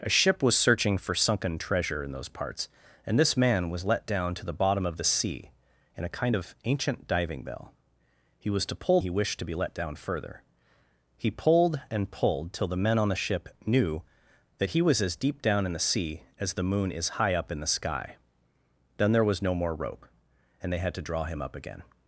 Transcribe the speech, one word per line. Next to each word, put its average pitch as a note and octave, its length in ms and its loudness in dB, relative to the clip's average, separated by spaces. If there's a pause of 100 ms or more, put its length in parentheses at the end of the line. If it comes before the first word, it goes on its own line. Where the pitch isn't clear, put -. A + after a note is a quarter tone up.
A A2 60 -2
ship - 320 4
was B2+ 160 6
searching A2 400 4
for - 160 -4
sunken F#2 460 0
treasure E2 440 -2
in C#2 80 -6
those C2 180 -8
parts - 380 -8 (380)
and A2 140 2
this - 180 4
man A2 320 2
was F2 160 -6
let G#2+ 200 0
down F2+ 300 -2
to - 100 -10
the F2 80 -4
bottom F#2+ 320 2
of E2 120 -2
the D#2+ 60 -4
sea - 480 -2 (440)
in - 80 -6
a - 160 -6
kind B2 160 0
of F#2+ 220 -2 (100)
ancient C3+ 420 -2
diving E2 360 -2
bell. - 300 -12 (640)
He - 120 -4
was G2+ 180 0
to - 80 -6
pull F3+ 260 2
he F2+ 100 -2
wished G2 300 0
to F2+ 60 -4
be E2+ 100 -6
let F2 180 -2
down D#2+ 220 -4
further. - 480 -8 (720)
He A2 160 -2
pulled E3 480 2 (100)
and G2+ 220 -2
pulled E2+ 420 0
till G2 140 -2
the F2+ 80 -2
men A2 240 2
on G#2 100 2
the F#2 60 0
ship - 340 -4 (160)
knew G2+ 380 2 (560)
that G2 120 0
he E3 100 2
was D3+ 200 4
as F#2 140 0
deep C#3 260 -2
down G2+ 240 2
in E2+ 80 -2
the D#2+ 60 -4
sea D#2+ 440 -2 (160)
as F#2+ 140 -2
the F#2 100 -2
moon F#2+ 280 0
is - 260 -4
high G2+ 160 2
up E2 180 -2
in D2+ 80 -4
the D2+ 80 -6
sky; - 500 -4 (800)
then G#2 160 4
there A2+ 100 6
was G2+ 180 2
no F#2 140 2
more E2+ 180 0
rope C2 320 -6 (560)
and F2+ 100 -4
they F2 60 0
had F2+ 160 0
to F2 80 -6
draw D#2+ 220 -2
him D#2+ 180 -4
up C2 140 -8
again. G1+ 260 -12 (260)